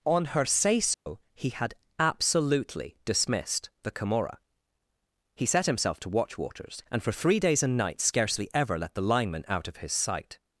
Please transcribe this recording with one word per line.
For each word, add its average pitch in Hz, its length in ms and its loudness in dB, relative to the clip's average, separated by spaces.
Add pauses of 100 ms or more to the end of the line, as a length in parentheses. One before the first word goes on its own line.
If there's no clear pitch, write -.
On 170 220 2
her 139 200 0
say 220 340 2
so, - 400 -4 (160)
he - 140 -4
had - 260 -4 (240)
absolutely 143 960 0 (100)
dismissed - 640 -2 (140)
the 110 80 -4
Camorra. 104 480 -2 (960)
He 131 100 0
set 180 220 2
himself 104 320 0
to - 100 -10
watch 104 300 -2
Waters - 420 -8 (100)
and 120 120 -2
for 113 80 0
three 180 280 2
days 165 220 4
and 127 160 2
nights 95 260 -2
scarcely 107 500 0
ever 110 260 0
let 82 160 -6
the 101 60 -2
lineman 101 460 0
out 90 200 -2
of 87 100 -12
his - 160 -8
sight. - 460 -4 (200)